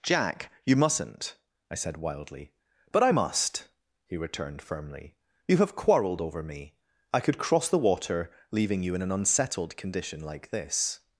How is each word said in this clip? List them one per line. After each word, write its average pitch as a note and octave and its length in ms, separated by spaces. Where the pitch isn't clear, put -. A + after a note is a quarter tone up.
"Jack, C#3+ 480
you C3 100
mustn't," C3+ 600
I - 40
said D#2+ 240
wildly. D2 540
"But A3+ 120
I C4 80
must," - 580
he F#2 100
returned D#2 460
firmly. D2+ 540
"You F3+ 100
have G3+ 180
quarrelled G2 460
over E2 220
me. D2 320
I B2+ 60
could C#3 200
cross - 300
the F#3 100
water F2+ 540
leaving G#2 320
you F2+ 100
in F2+ 80
an F#2+ 100
unsettled F#2+ 680
condition F2+ 420
like D2+ 300
this." - 500